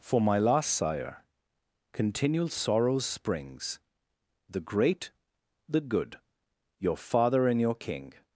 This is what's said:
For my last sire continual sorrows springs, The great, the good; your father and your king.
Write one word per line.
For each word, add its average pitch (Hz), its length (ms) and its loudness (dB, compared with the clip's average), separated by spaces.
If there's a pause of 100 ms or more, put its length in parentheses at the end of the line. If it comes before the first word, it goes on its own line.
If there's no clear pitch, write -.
For - 180 0
my 104 200 4
last 127 340 2
sire 78 520 -4 (680)
continual 143 560 0
sorrows 123 560 0
springs, 69 760 -8 (720)
The 95 100 -6
great, 107 520 0 (580)
the 156 100 2
good; 104 380 -2 (640)
your 85 180 0
father 123 500 2
and 117 140 2
your 117 140 2
king. 69 380 -10 (220)